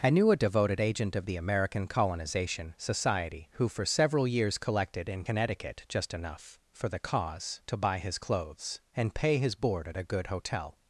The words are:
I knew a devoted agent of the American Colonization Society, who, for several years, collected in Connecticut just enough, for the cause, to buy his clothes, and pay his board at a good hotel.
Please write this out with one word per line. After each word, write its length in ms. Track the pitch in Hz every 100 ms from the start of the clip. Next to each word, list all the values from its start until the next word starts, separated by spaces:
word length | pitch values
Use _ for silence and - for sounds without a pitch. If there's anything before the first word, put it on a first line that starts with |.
I 60 | -
knew 220 | 165 220
a 40 |
devoted 440 | 190 104 107 104 98
agent 360 | 110 107 104
of 120 | 98 101
the 80 |
American 500 | 90 87 101 98 107
Colonization 880 | 95 - 101 85 78 98 90 - 82
Society, 760 | - - 104 - 98 82 - -
who, 140 | - 120
for 180 | -
several 420 | 98 - 151 147 127
years, 300 | 120 104 -
collected 500 | - 104 95 92 85
in 180 | 95
Connecticut 640 | 90 110 113 98 - - -
just 240 | 101 -
enough, 460 | 87 82 78 - - _
for 160 | - -
the 120 | 87
cause, 640 | - 131 82 80 - -
to 120 | - 110
buy 200 | 98 92
his 220 | 92 85
clothes, 640 | - 98 78 73 - - _
and 200 | - 110
pay 240 | - 156 147
his 180 | 131 -
board 320 | 127 92 80
at 80 | 92
a 80 |
good 220 | 90 98 90
hotel. 500 | 92 - 92 71 _